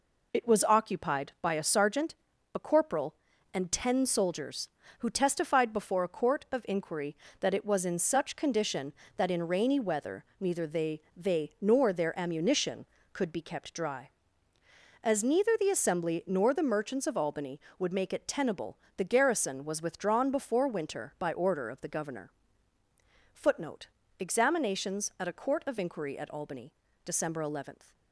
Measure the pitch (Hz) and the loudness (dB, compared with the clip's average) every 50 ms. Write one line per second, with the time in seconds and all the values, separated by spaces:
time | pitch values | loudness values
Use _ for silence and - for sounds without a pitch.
0 | _ _ _ _ _ _ - 240 - 233 220 190 - - 214 220 214 - 190 165 | _ _ _ _ _ _ -4 -2 4 4 4 6 6 6 4 4 4 0 -6 -4
1 | - 170 143 139 143 - _ _ - 170 165 151 156 - - 214 202 208 208 277 | -2 -2 -2 -2 -4 -6 _ _ -2 -2 -2 0 0 2 4 4 4 4 2 0
2 | 311 320 - _ _ _ _ _ _ _ _ 208 - - 302 311 311 - - 156 | -2 -2 -6 _ _ _ _ _ _ _ _ -12 -2 4 4 4 4 2 -2 -4
3 | 131 151 _ _ _ _ _ _ _ _ - 196 190 170 - - - 247 247 262 | -4 -6 _ _ _ _ _ _ _ _ -4 -4 -2 -2 -4 -2 0 0 2 2
4 | 262 247 - 226 196 180 165 - 139 127 - - - _ _ _ _ - - _ | 2 0 2 2 0 0 0 -6 -10 -10 -8 -10 -10 _ _ _ _ -20 -12 _
5 | - - - - 262 277 - - 339 - 285 262 247 233 214 208 - - 196 185 | -6 -4 0 2 2 2 2 0 0 2 4 4 4 2 0 -6 -4 -2 0 0
6 | 180 175 - - 240 240 277 302 - _ - 247 - - 196 196 - - 170 151 | 0 -2 -2 0 2 2 2 0 -2 _ -8 -6 -4 -4 -4 -4 -4 -6 -6 -6
7 | 143 147 - _ - - - _ - 185 185 196 - 208 208 190 175 180 175 175 | -6 -6 -8 _ -20 -20 -10 _ 0 0 0 0 0 0 0 0 0 -2 -2 0
8 | - - - 262 285 - - - - 294 226 214 208 - - 160 135 143 - _ | 0 2 2 2 0 0 -6 -2 -2 0 2 0 0 0 -4 -6 -6 -8 -12 _
9 | - - _ - 190 180 180 170 170 165 180 185 226 262 277 285 226 185 160 147 | -20 -16 _ -2 0 0 0 -2 0 0 0 2 2 2 2 2 2 0 -2 -2
10 | - - 95 95 - _ _ _ 190 180 170 170 170 151 151 170 156 156 156 151 | -2 -6 -10 -10 -12 _ _ _ -2 -2 -2 -2 -4 -2 -2 -2 0 -2 -2 -6
11 | _ _ _ 180 170 196 175 160 151 - _ _ 196 202 226 269 277 214 180 170 | _ _ _ -10 -2 0 0 0 0 -4 _ _ 4 6 6 6 6 4 4 2
12 | 165 165 - - 175 170 170 160 160 226 294 - - 165 120 113 - _ _ _ | 0 0 0 -2 -2 -2 -2 2 2 4 4 2 0 -2 -6 -10 -14 _ _ _
13 | _ _ _ - 202 160 - 165 - - 175 143 - - _ - 165 151 139 127 | _ _ _ -4 -4 -2 -2 -8 -8 -8 -10 -10 -10 -10 _ -6 -6 -6 -6 -8
14 | 135 - _ _ _ _ _ _ _ _ _ _ _ _ _ - - - _ _ | -14 -18 _ _ _ _ _ _ _ _ _ _ _ _ _ -20 -20 -20 _ _
15 | - 220 214 208 208 254 302 370 403 453 453 440 392 392 392 - - 220 180 175 | 2 2 2 4 4 4 4 4 4 4 4 4 4 2 2 2 2 2 2 2
16 | 165 170 165 170 - - 190 185 196 247 285 359 330 262 208 208 208 - 262 269 | 0 0 -2 -2 -2 0 2 4 4 4 4 4 2 2 2 0 0 -2 -6 -4
17 | - 320 240 190 151 147 147 151 143 131 135 - - - - _ 185 175 180 196 | -4 -2 0 0 -2 -2 -2 -4 -8 -8 -10 -12 -16 -20 -6 _ -2 -2 0 -2
18 | 190 - - - _ - - 285 277 247 190 - 110 98 - _ _ _ _ - | -2 -2 -4 -6 _ -6 -2 0 0 0 0 -2 -6 -10 -10 _ _ _ _ -6
19 | 190 175 233 247 277 269 214 - - 156 135 135 143 156 156 156 160 165 - - | -2 2 4 4 4 4 2 2 -2 -4 -6 -8 -6 -6 -6 -4 -4 -6 -6 -2
20 | - 202 214 233 269 277 262 277 - - 233 240 277 277 214 185 156 - - 139 | 0 0 2 2 2 2 0 -2 -2 0 0 2 2 2 0 -4 -4 -4 -8 -10
21 | 110 139 _ _ 185 170 - - 175 196 180 147 123 110 131 - - 151 - 156 | -10 -12 _ _ -4 -4 -2 2 2 2 2 0 -4 -6 -8 -10 -12 -8 -6 -6
22 | 151 143 127 101 92 - _ _ _ _ _ _ _ _ _ _ _ _ _ _ | -6 -6 -10 -12 -14 -16 _ _ _ _ _ _ _ _ _ _ _ _ _ _
23 | _ _ _ _ _ _ _ - - 202 - - 165 143 87 - - _ _ _ | _ _ _ _ _ _ _ -2 0 0 0 0 -6 -12 -12 -14 -18 _ _ _
24 | _ _ _ _ 185 170 - 226 226 277 330 349 277 202 196 - - 202 190 202 | _ _ _ _ -8 -4 0 2 2 2 2 0 0 -2 -2 -4 -4 -4 -4 -4
25 | 208 - _ - 185 175 175 - - 269 285 330 - - 247 208 185 165 - 170 | -6 -8 _ -8 -8 -8 -8 -6 -4 -2 -2 -2 -2 -6 -4 -4 -6 -4 -4 -6
26 | 151 139 131 - 151 - - 151 151 - 143 127 113 151 _ _ _ _ _ _ | -8 -6 -6 -8 -10 -10 -8 -10 -10 -10 -12 -14 -14 -18 _ _ _ _ _ _
27 | _ - 165 - 180 165 160 160 156 147 151 143 139 - - _ - - _ _ | _ -6 -4 -2 -2 -2 -2 -4 -4 -4 -4 -6 -8 -10 -16 _ -20 -20 _ _
28 | _ _ | _ _